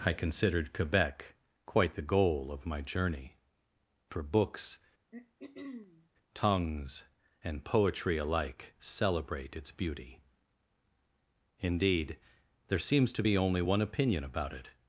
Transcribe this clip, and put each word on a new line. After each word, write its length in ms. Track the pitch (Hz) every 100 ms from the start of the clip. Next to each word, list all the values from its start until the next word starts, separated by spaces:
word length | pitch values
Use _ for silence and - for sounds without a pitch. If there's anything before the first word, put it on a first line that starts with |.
I 100 | 90
considered 600 | 85 82 - 104 85 78
Quebec 640 | - 78 98 76 - - - _ _ -
quite 260 | 113 87
the 80 | -
goal 500 | 73 98 95 73 67
of 140 | 71
my 160 | 82 76
journey, 560 | 73 92 90 71 65 _ _ _ _ _ _ _ _
for 140 | 87
books, 560 | 73 107 98 - - - _ _ _ 233 240 _ 277 - 277 240 196 165 165 _ _
tongues, 720 | - 104 95 82 78 67 - - _ _ _
and 220 | 87 76
poetry 520 | - 113 98 - - 78
alike 560 | 73 80 78 - - _
celebrate 760 | - - 104 85 78 73 65 80
its 160 | -
beauty. 480 | - 87 71 64 - _ _ _ _ _ _ _ _ _ _ _ _ _ _
Indeed, 600 | 90 87 95 87 78 82 _ _ _ _ _
there 100 | 90
seems 320 | - 143 123
to 100 | -
be 140 | 107
only 280 | 98 92 90
one 200 | 87 101
opinion 440 | 107 - 135 85
about 260 | 69 80 73
it. 200 | 65 - _